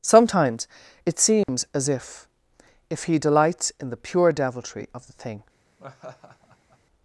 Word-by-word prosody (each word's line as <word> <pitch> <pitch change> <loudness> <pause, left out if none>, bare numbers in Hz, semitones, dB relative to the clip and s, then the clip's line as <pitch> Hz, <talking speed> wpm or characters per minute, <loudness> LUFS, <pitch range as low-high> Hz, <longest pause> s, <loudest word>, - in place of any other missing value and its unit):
Sometimes 180 - +4 0.4
it 170 -3 -3
seems 200 - +2
as 145 0 -1
if 135 -3 -7 0.6
if 160 - -8
he 160 -2 0
delights 150 +3 +1
in 135 - -10
the 120 - -10
pure 175 -2 +1
deviltry 130 -7 -7
of 125 0 -17
the 135 - -26
thing. 110 -6 -14
145 Hz, 130 wpm, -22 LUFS, 125-170 Hz, 0.6 s, Sometimes